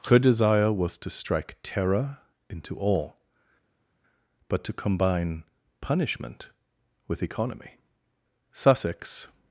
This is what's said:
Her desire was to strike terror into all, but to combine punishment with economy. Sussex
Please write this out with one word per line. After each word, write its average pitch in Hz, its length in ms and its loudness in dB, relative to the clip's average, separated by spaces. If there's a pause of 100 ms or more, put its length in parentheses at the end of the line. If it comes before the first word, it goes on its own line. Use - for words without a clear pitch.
Her 123 120 8
desire 110 540 4
was 90 260 -2
to - 120 -8
strike - 520 -4
terror 104 560 -2 (300)
into - 280 -10
all, 87 400 0 (1300)
but 92 180 -2
to - 80 -6
combine 87 720 0 (420)
punishment - 640 -4 (580)
with 82 140 -2
economy. - 560 -6 (760)
Sussex - 760 0 (240)